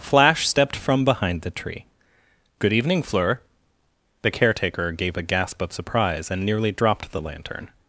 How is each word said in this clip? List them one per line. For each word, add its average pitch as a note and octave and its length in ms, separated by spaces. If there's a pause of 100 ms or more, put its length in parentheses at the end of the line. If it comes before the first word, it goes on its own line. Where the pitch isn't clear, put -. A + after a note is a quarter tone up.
Flash C#3+ 460
stepped - 280
from C3+ 300
behind F2+ 380
the F2+ 80
tree. - 340 (720)
"Good G#2 160
evening, D3 300
Fleur." G2 360 (840)
The A2 100
caretaker F2+ 600
gave F2 260
a F2 40
gasp F#2 400
of F2+ 120
surprise F2 580
and F#2+ 140
nearly G#2+ 260
dropped G#2+ 400
the D#2+ 100
lantern. - 480 (180)